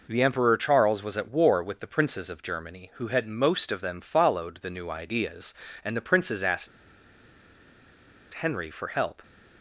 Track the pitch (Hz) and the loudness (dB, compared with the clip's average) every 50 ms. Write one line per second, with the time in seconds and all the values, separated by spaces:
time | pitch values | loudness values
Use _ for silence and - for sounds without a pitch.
0 | _ - 113 117 127 135 127 127 123 117 113 110 - - 143 135 110 107 110 98 | _ -2 2 2 2 4 4 4 4 4 4 4 4 4 6 6 8 6 4 0
1 | 104 104 101 107 - 95 120 156 170 147 101 87 87 98 98 _ - - - - | -4 -6 -4 -6 -6 -4 0 4 6 6 6 4 0 -4 -8 _ -10 -4 0 0
2 | 156 139 - 101 87 87 87 78 - - 87 82 82 82 90 92 92 - _ - | 0 0 -2 -8 -8 -10 -10 -10 -8 -8 -8 -8 -8 -12 -14 -16 -20 -20 _ -8
3 | 123 107 123 127 117 110 107 117 135 156 185 - - - 107 92 98 90 90 87 | -6 0 0 -2 -2 -2 -2 0 2 2 2 0 -2 -4 -6 -4 -4 -6 -6 -8
4 | - - - 156 170 156 104 87 82 87 82 85 - 95 90 90 87 85 78 80 | -14 0 2 4 4 4 2 0 -4 -8 -10 -10 -10 -10 -8 -8 -8 -8 -8 -8
5 | 85 82 87 117 101 78 82 92 - - - - - - - - _ 104 113 117 | -8 -4 -2 -2 -2 -4 -6 -12 -16 -16 -16 -16 -18 -18 -18 -10 _ -6 -6 -6
6 | - - 185 185 180 - 120 95 95 92 90 - - - - - - - - _ | 0 2 2 2 2 0 -4 -2 0 0 -2 -2 -6 -16 -18 -20 -20 -20 -20 _
7 | _ - - _ - - _ - _ - _ _ _ - _ - - - _ _ | _ -20 -20 _ -20 -20 _ -20 _ -20 _ _ _ -20 _ -20 -20 -20 _ _
8 | _ - - - - _ - - - 160 139 95 82 80 - - - - - 135 | _ -20 -20 -20 -20 _ -10 -4 -4 -2 -2 -2 -6 -8 -8 -10 -10 -6 -2 -2
9 | 117 85 - - - - - - - - _ - | -2 -2 -6 -14 -20 -20 -20 -20 -20 -20 _ -20